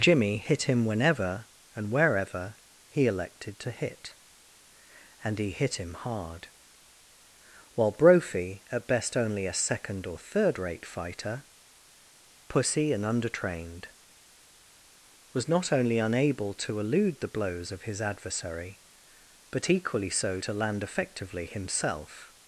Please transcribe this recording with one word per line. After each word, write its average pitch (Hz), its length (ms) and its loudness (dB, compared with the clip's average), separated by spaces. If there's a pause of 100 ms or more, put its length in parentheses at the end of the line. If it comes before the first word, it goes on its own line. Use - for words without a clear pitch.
Jimmy 110 360 6
hit 139 260 0
him 120 200 4
whenever 110 600 2 (300)
and 107 160 -4
wherever 104 640 0 (320)
he 143 160 2
elected 98 540 -2
to - 100 -8
hit, - 460 -10 (1080)
and 107 140 0
he 104 140 -2
hit 131 240 0
him 87 180 -8
hard, 87 540 -8 (1300)
while 107 160 4
Brophy, 101 800 6
at 120 160 -4
best 120 280 0
only 107 300 0
a 87 80 -4
second 98 540 -4
or 85 100 -8
third 202 400 0
rate 87 300 -6
fighter, 104 580 -8 (1040)
pussy 151 460 2
and 104 120 0
undertrained, 92 800 -2 (1500)
was 127 140 -2
not 170 240 2
only 120 280 4
unable 113 560 2
to - 240 -4
elude 143 420 0
the - 60 -4
blows 90 440 -4
of 95 120 -10
his 104 180 -6
adversary 95 760 -6 (720)
but - 180 -2
equally 151 400 2
so 95 300 0
to 95 160 -4
land 104 300 0
effectively 92 640 -6
himself. 90 840 -6 (180)